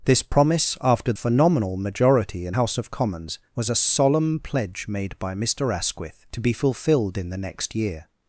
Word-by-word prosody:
This 130 -3 +5
promise, 155 +3 +3
after 125 -1 +2
phenomenal 120 - +2
majority 100 -1 +1
in 90 - -5
House 125 -2 0
of 120 - -6
Commons, 80 -5 -4 0.2
was 120 -1 -1
a 120 - 0
solemn 155 +6 +3
pledge 105 -12 -5
made 100 -2 -6
by 95 0 -6
Mister 115 +4 -1
Asquith - - -5
to - - -9
be 120 +1 +1
fulfilled 130 - 0
in 90 -2 -5
the 95 - -8
next 95 +2 -6
year. 95 -8 -4
115 Hz, 175 wpm, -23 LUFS, 95-135 Hz, 0.2 s, This